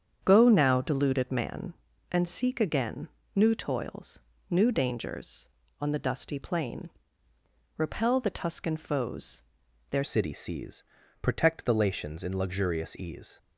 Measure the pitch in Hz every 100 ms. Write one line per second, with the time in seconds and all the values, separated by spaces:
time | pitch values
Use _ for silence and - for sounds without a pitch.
0 | _ _ - 202 240 196 135 127 127 135
1 | 139 131 127 127 - - - - _ _
2 | _ 175 175 - 254 254 190 143 117 -
3 | 156 _ _ 196 220 226 - 127 - -
4 | - - _ _ _ 175 233 214 127 120
5 | - - - - - _ _ _ 147 147
6 | 135 - - 139 - 170 127 123 170 _
7 | _ _ _ _ _ _ _ - 156 -
8 | 226 262 - - 170 - 165 156 - 143
9 | 120 - - - _ _ _ _ _ 139
10 | 139 117 92 69 - 80 55 - _ _
11 | _ _ - - 165 - - 110 104 -
12 | 76 82 90 95 95 92 92 82 80 -
13 | 87 71 - - _